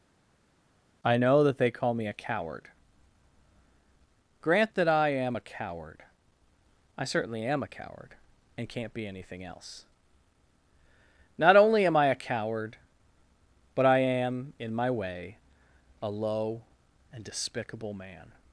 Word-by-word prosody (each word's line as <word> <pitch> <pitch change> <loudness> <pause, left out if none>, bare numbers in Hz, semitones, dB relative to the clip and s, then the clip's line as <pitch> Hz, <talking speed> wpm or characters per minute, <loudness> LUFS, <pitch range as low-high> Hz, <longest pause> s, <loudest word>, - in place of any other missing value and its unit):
I 120 0 +4
know 130 +4 +6
that 140 -3 +2
they 125 -2 +2
call 120 0 -1
me 115 -2 -4
a 105 - -5
coward: - - -8 1.7
grant 215 +7 +2
that 180 -3 +2
I 155 -1 +4
am 130 -3 -2
a - - -5
coward, 80 -3 -12 1.0
I - - -5
certainly 115 -1 -3
am 140 +4 -2
a - - -7
coward, - - -17 0.4
and 120 -1 -9
can't 115 -2 -9
be 115 -2 -8
anything 95 -2 -14
else. 90 - -15 1.5
Not 185 - +8
only 210 -1 +8
am 165 -2 +3
I 145 -1 +6
a 130 -2 +3
coward, 110 -3 -5 1.0
but 130 - +4
I 130 0 +7
am 125 +1 -2
in 115 -1 -8
my 120 +2 -1
way 90 -7 -7 0.7
a 110 - -4
low 110 +2 -4 0.5
and - - -14
despicable 110 -2 -7
man. 95 -4 -17
120 Hz, 135 wpm, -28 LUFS, 110-135 Hz, 1.7 s, Not